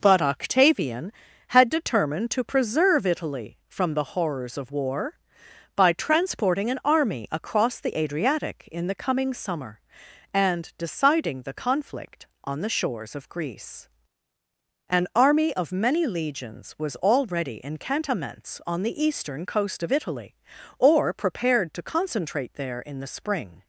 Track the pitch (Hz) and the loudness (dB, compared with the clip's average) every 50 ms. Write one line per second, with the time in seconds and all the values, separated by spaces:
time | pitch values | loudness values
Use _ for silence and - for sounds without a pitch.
0 | - 202 190 175 160 139 139 _ - - - 254 269 311 311 - 156 127 113 120 | 8 6 6 6 4 0 0 _ -6 -2 4 6 6 6 6 2 -2 -2 -2 -4
1 | 147 202 - - - - - _ _ _ - 254 262 240 302 330 - - - 214 | -6 -8 -10 -14 -20 -20 -20 _ _ _ 6 6 6 6 4 -2 -2 0 2 2
2 | 160 143 147 175 226 233 - 262 240 - - 269 247 208 220 294 359 392 349 277 | 2 2 0 -2 -2 -2 -2 -4 -4 0 0 0 0 2 2 4 4 4 4 4
3 | 185 190 170 - 170 151 143 127 107 110 - _ _ _ - - 190 165 151 151 | 2 2 0 0 -2 -4 -4 -4 -6 -10 -14 _ _ _ -2 -2 0 0 2 0
4 | 143 - - 190 170 156 143 131 123 120 - 147 131 - 143 143 135 131 131 151 | -2 -2 -2 -2 0 0 0 -2 -6 -6 -6 -8 -8 -4 -4 -2 -2 -2 -2 -2
5 | 214 302 - _ _ _ _ - - - - - - _ _ - 190 175 175 - | -4 -6 -8 _ _ _ _ -20 -20 -20 -20 -20 -20 _ _ 4 6 6 6 2
6 | - - 311 330 370 370 - - 220 185 175 196 202 233 262 269 - 294 311 320 | 2 2 2 2 2 0 -2 0 0 2 2 0 0 -2 -4 -2 2 2 4 4
7 | 285 220 151 117 110 - - 160 - - - 214 214 247 - - - 277 - - | 2 2 -2 -4 -4 -6 -6 -6 -6 -2 2 2 2 2 0 -4 -6 -4 -2 -2
8 | 156 143 143 151 185 254 302 294 - 113 - _ - - 160 170 170 180 196 - | -2 -2 -2 0 0 0 0 0 -4 -6 -8 _ -18 -12 -6 -4 -4 -4 -4 -4
9 | - - 254 262 262 262 247 - - - 175 156 135 110 107 _ _ _ _ - | -2 -2 0 0 0 -4 -4 -6 -6 -6 -6 -6 -6 -10 -14 _ _ _ _ -20
10 | - - - - _ _ - 196 196 190 175 175 160 - _ - 170 165 - - | -20 -20 -20 -20 _ _ 0 2 2 2 0 -2 -6 -10 _ -8 -8 -8 -2 2
11 | - 277 311 330 247 175 131 131 123 135 131 - - 240 269 302 277 - - 117 | 4 4 4 4 0 -2 -4 -4 -8 -10 -10 -4 0 0 0 0 -2 -6 -10 -10
12 | - - - _ - _ _ _ - 139 139 143 180 226 - - - 147 120 110 | -10 -10 -16 _ -20 _ _ _ -8 -6 -4 -4 -4 -4 -2 -2 -2 -2 -4 -6
13 | 110 110 - 143 - _ - 175 160 135 101 92 - - - - - _ _ _ | -10 -10 -10 -12 -12 _ -8 -6 -6 -6 -8 -12 -16 -16 -16 -18 -20 _ _ _
14 | _ _ _ _ _ _ _ _ _ _ _ _ _ _ _ _ _ _ 175 180 | _ _ _ _ _ _ _ _ _ _ _ _ _ _ _ _ _ _ 0 0
15 | 175 - _ 226 254 277 294 311 311 320 - - 170 - 185 185 208 247 294 339 | 0 2 _ 4 4 6 6 4 2 0 0 -2 -4 -2 -2 -2 0 0 0 0
16 | 339 254 185 170 160 151 139 - 127 113 113 110 98 - - - 156 147 - - | 0 0 -2 -2 -4 -4 -6 -6 -10 -10 -12 -14 -16 -18 -8 -6 -6 -6 -4 0
17 | - 196 233 277 269 196 175 170 165 143 113 - - 139 156 151 - - 180 208 | 2 2 4 2 2 0 -2 -4 -4 -4 -8 -8 -8 -8 -8 -8 -4 -4 -4 -2
18 | - - 247 185 143 113 - - _ - - - - - 175 170 190 220 190 - | -2 -2 -2 -2 -4 -6 -8 -12 _ -16 -16 -10 -6 -4 -4 -2 -2 -4 -2 0
19 | 302 311 294 - - - 131 139 180 - - 214 202 196 - - 170 170 254 302 | -2 -2 -2 -4 -8 -8 -8 -8 -8 -2 -2 -2 -2 -2 -4 -6 -2 0 0 0
20 | - 208 147 123 104 - _ _ _ - - - - - - _ - 285 330 269 | 0 -4 -8 -8 -8 -14 _ _ _ -20 -20 -20 -20 -20 0 _ 6 6 8 6
21 | 135 156 - - - 185 _ - 240 254 254 233 180 165 - - - - - 320 | 4 2 -2 0 -2 -2 _ 0 0 2 2 2 0 -2 -6 -10 -8 -2 -2 -2
22 | 392 370 - 220 165 - - 151 131 - _ - 139 131 123 123 - - 143 135 | -2 0 -2 -4 -4 -2 -4 -6 -6 -6 _ -6 -6 -4 -4 -6 -8 -8 -8 -8
23 | 135 135 - - _ 208 202 170 113 90 85 87 _ | -8 -8 -12 -10 _ -2 -2 -2 -4 -8 -14 -20 _